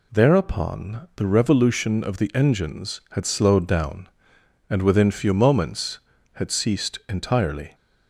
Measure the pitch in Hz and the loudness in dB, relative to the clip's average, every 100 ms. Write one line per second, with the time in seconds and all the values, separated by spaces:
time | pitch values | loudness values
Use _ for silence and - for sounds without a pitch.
0 | _ 107 123 190 185 - 85 98 90 113 | _ 4 6 4 0 -6 -6 -8 -12 -12
1 | 170 - 101 107 120 139 123 - 113 110 | -14 -6 2 2 4 4 4 2 -4 -4
2 | - 92 107 127 143 104 78 - 92 - | -4 -4 -4 0 0 0 -4 -8 -12 -14
3 | _ - - - 101 98 87 87 73 92 | _ -8 -6 2 4 4 2 -2 -2 -10
4 | 90 _ _ _ _ _ _ 101 95 98 | -18 _ _ _ _ _ _ 0 2 4
5 | 101 - 107 95 127 135 76 - - - | 2 0 -2 2 4 2 -2 -8 -10 -12
6 | _ _ _ - 92 - - 98 - - | _ _ _ -10 -6 -4 -2 -4 -6 -12
7 | - 95 - 127 85 73 73 _ _ _ | -8 -8 -2 -2 -2 -6 -12 _ _ _